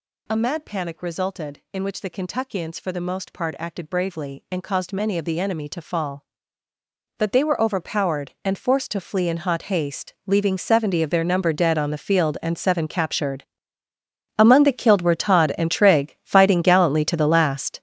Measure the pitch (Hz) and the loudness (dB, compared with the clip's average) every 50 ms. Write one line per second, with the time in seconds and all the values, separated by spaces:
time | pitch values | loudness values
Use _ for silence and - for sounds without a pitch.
0 | _ _ _ _ _ _ 220 220 220 247 294 320 _ - 208 196 175 170 165 _ | _ _ _ _ _ _ -2 -2 0 -2 -2 -4 _ -8 -6 -6 -6 -6 -8 _
1 | - 175 165 - 185 190 - - 160 147 143 _ _ _ - 190 190 196 - - | -8 -8 -4 -4 -4 -4 -4 -6 -10 -10 -10 _ _ _ -8 -6 -6 -4 -6 -6
2 | - 190 - - 185 - - 247 262 _ - 185 165 160 165 - _ 190 175 180 | -10 -8 -6 -6 -8 -6 -6 -6 -6 _ -6 -6 -6 -6 -10 -8 _ -6 -6 -4
3 | 175 180 185 190 - - - - 175 160 - - 165 170 _ 180 165 - 185 180 | -4 -4 -6 -6 -8 -12 -8 -6 -6 -6 -4 -6 -10 -8 _ -10 -8 -4 -2 -2
4 | 185 190 - 160 147 139 139 139 _ _ 185 185 - - 202 185 175 - 196 190 | -2 -2 -4 -6 -8 -8 -10 -12 _ _ -8 -8 -4 -2 -4 -4 -2 -4 -4 -4
5 | 214 220 190 170 156 165 160 165 190 202 180 156 147 147 - 170 - - - 170 | -2 -2 -2 -2 -2 -2 -2 -2 -2 -4 -4 -4 -6 -8 -10 -12 -10 -4 -4 -4
6 | 156 143 139 143 _ _ _ _ _ _ _ _ _ _ _ _ _ _ _ _ | -4 -4 -6 -10 _ _ _ _ _ _ _ _ _ _ _ _ _ _ _ _
7 | _ _ _ _ 214 202 - 262 294 311 302 - 226 220 208 185 - - - 214 | _ _ _ _ -4 0 2 0 2 2 0 0 0 0 0 -4 -6 -4 -2 -2
8 | 196 180 156 147 143 - _ _ _ 196 190 - _ 247 262 277 - - - 196 | 0 0 -2 -2 -6 -10 _ _ _ -4 -4 -2 _ 0 0 0 0 -4 -6 -8
9 | - - - 190 180 170 165 165 165 185 170 165 - - 202 170 151 143 - - | -6 -2 -2 0 0 0 -2 -2 -2 -2 -2 -2 -2 -2 -2 -2 -2 -2 -6 -10
10 | - - _ _ _ - 196 202 196 196 190 185 - - 220 233 220 196 180 165 | -14 -16 _ _ _ 2 2 2 2 2 -2 -2 0 2 2 2 2 0 0 0
11 | 160 147 175 165 165 175 180 190 175 170 156 - 175 165 160 156 147 147 147 147 | 0 0 0 0 0 0 0 0 0 -2 0 2 0 2 2 0 -2 -2 -4 -6
12 | - - 196 185 165 156 143 - - 165 170 - - 190 180 175 156 151 - 180 | -2 0 2 2 2 0 -2 -4 -4 -4 -4 0 0 0 0 0 -2 -2 -2 -4
13 | 160 156 - - 160 139 139 139 _ _ _ _ _ _ _ _ _ _ _ _ | -4 -4 -2 -4 -4 -4 -4 -6 _ _ _ _ _ _ _ _ _ _ _ _
14 | _ _ _ _ _ _ _ - 220 226 247 294 285 285 254 - - 233 208 185 | _ _ _ _ _ _ _ 4 6 6 8 6 6 4 2 2 4 4 4 4
15 | 175 175 170 - - - 196 175 160 151 - - 165 165 - - 208 202 170 147 | 4 0 0 0 2 2 4 4 4 2 0 -2 -2 -2 0 4 4 6 6 4
16 | 143 - _ _ _ _ - 190 196 190 190 175 165 180 180 190 180 143 143 156 | 0 -4 _ _ _ _ 6 6 6 6 4 2 4 4 4 6 4 4 2 0
17 | 151 - - 151 151 151 165 165 160 143 135 139 - - - - | 0 0 0 0 2 4 4 4 2 0 -2 -4 -8 -10 -10 -10